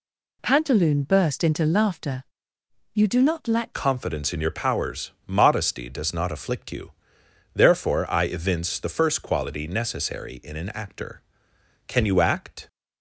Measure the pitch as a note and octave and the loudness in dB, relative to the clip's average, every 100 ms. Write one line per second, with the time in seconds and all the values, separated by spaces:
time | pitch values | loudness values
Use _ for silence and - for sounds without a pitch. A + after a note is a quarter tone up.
0 | _ _ _ _ - C#4 D#4 A3+ E3 C#3+ | _ _ _ _ 4 4 6 4 4 2
1 | C#3+ G3 E3 - E3 D#3 D#3 F3+ G#3+ - | 4 4 4 2 0 2 2 2 0 -2
2 | C#3+ C3 - _ _ _ _ _ _ G#3 | -6 -8 -10 _ _ _ _ _ _ 0
3 | G#3 B3 C4+ E4 - A3+ - - C#3 B2+ | 2 4 2 2 0 -2 -2 -2 -2 0
4 | F2 D#2 D2 E2 D#2 - C3 A2+ C#2 - | -4 -4 -4 -2 -2 -2 -2 0 -2 -6
5 | - _ - G2 C3 B2+ - - A#1+ C2 | -12 _ -4 4 4 4 -2 -6 -12 -8
6 | D2+ E2+ F2 - - B2 - A#1 - _ | -6 -4 -4 -4 -6 -8 -6 -10 -12 _
7 | _ _ _ _ _ F#2+ C3 F3 - D2+ | _ _ _ _ _ 4 6 6 0 0
8 | - F2 F2+ E2 F2 E2+ E2+ - F2 - | 0 -2 -2 -2 -2 -2 -4 -6 -6 0
9 | D#3+ - - D#2+ C#2+ D2 D2+ G#2 A#2 D2 | 0 0 -2 -2 -2 -6 -6 -4 -4 -6
10 | - G#1+ A1 C2 D2+ D2+ F2+ G#2+ G2+ - | -6 -6 -10 -12 -10 -8 -6 -8 -12 -10
11 | - - _ _ _ _ _ _ - B2 | -12 -12 _ _ _ _ _ _ -2 0
12 | G#2+ F#2 F2 E3+ - - - _ _ _ | 4 4 4 0 -6 -18 -20 _ _ _